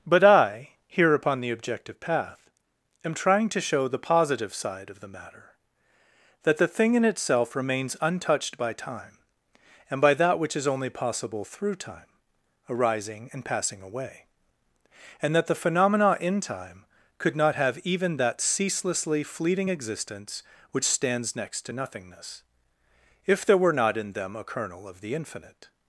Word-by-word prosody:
But 180 +3 +5
I, 145 - +7 0.2
here 165 -5 +5
upon 145 -3 +1
the 120 -1 -3
objective 115 0 -8
path, - - -4 0.6
am 165 - -4
trying 195 +6 +3
to 200 - -2
show 135 -5 0
the - - -4
positive 160 -8 +1
side 95 +1 -7
of 100 0 -17
the 105 - -16
matter, 95 -2 -19 0.9
that 155 -1 +3
the 175 - +4
thing 225 +6 +2
in 235 -1 +4
itself 120 - +1
remains 130 -1 -2
untouched 155 -2 0
by 120 -2 -3
time, - - -13 0.7
and 135 0 -4
by 145 -1 +8
that 170 +3 +3
which 155 -2 -3
is 145 -2 -2
only 135 -2 -1
possible 110 -4 -5
through 205 0 -5
time, - - -14 0.6
arising 110 -1 -2
and 130 -3 -11
passing 100 -2 -3
away, 125 +7 -11 0.9
and 150 +1 -1
that 165 0 +3
the 170 - +2
phenomena 195 +3 +4
in 180 +4 -1
time 90 - -10 0.3
could - - 0
not 155 -1 +2
have 130 -3 0
even 180 -3 -2
that 120 -3 0
ceaselessly 180 -5 0
fleeting 185 +6 -2
existence 110 - -6 0.3
which - - -1
stands 120 -4 +1
next - - -7
to 125 - -11
nothingness, 110 -7 -11 0.8
if 195 +1 +2
there 210 -3 +7
were 180 -2 +4
not 115 -5 +2
in 105 -2 -6
them 95 +2 -8
a 110 - -10
kernel 95 -2 -9
of 90 -1 -18
the 105 +2 -7
infinite. 155 -2 -12
140 Hz, 160 wpm, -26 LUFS, 115-175 Hz, 0.9 s, by